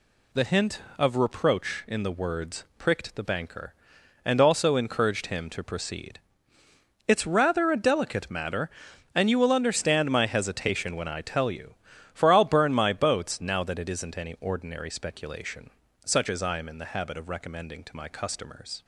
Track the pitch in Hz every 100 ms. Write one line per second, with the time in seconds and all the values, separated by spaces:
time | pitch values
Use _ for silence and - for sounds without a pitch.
0 | _ _ _ - 127 190 208 - - -
1 | 139 123 123 - 160 101 - - - 110
2 | 98 90 90 82 82 - - _ - 165
3 | - - 104 92 82 - - _ _ -
4 | _ _ - 123 143 165 160 135 117 -
5 | 113 101 - 90 82 - 87 87 - 85
6 | 82 - _ _ _ _ _ _ _ _
7 | - 214 160 185 294 349 330 302 254 302
8 | 247 101 - 87 80 95 160 - - -
9 | _ 170 202 247 247 262 240 - 160 156
10 | 147 131 110 113 98 90 107 95 90 85
11 | 80 78 - 143 127 82 - - _ -
12 | - - 160 190 196 151 151 123 107 98
13 | 151 107 82 - 90 95 90 90 87 90
14 | 85 85 82 82 95 92 85 82 82 -
15 | 82 - 76 76 - - - _ _ _
16 | - 139 113 90 92 85 80 80 82 101
17 | 87 80 82 87 87 82 82 73 - 80
18 | 76 - 101 - 78 - - -